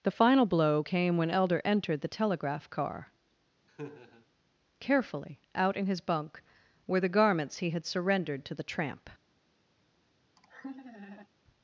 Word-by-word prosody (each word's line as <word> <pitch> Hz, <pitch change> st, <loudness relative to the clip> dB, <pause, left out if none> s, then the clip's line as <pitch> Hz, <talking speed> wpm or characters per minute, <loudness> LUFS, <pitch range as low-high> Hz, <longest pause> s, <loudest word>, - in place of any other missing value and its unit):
The 195 Hz, -, +1 dB
final 240 Hz, +5 st, +6 dB
blow 155 Hz, -5 st, +3 dB
came 175 Hz, +3 st, 0 dB
when 165 Hz, -1 st, +1 dB
Elder 185 Hz, -2 st, +2 dB
entered 195 Hz, -7 st, 0 dB
the 165 Hz, -, -4 dB
telegraph 150 Hz, -9 st, -3 dB
car. -, -, -6 dB, 1.7 s
Carefully 205 Hz, -, -2 dB
out 190 Hz, +1 st, +2 dB
in 195 Hz, -1 st, -3 dB
his 195 Hz, -2 st, -1 dB
bunk 165 Hz, -3 st, -4 dB, 0.5 s
were 185 Hz, 0 st, +1 dB
the 190 Hz, -, +1 dB
garments 195 Hz, -8 st, +3 dB
he 175 Hz, -4 st, -3 dB
had 170 Hz, -1 st, -5 dB
surrendered 175 Hz, -6 st, -1 dB
to -, -, -9 dB
the -, -, -8 dB
"tramp." -, -, -6 dB
180 Hz, 125 wpm, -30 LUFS, 160-195 Hz, 1.7 s, final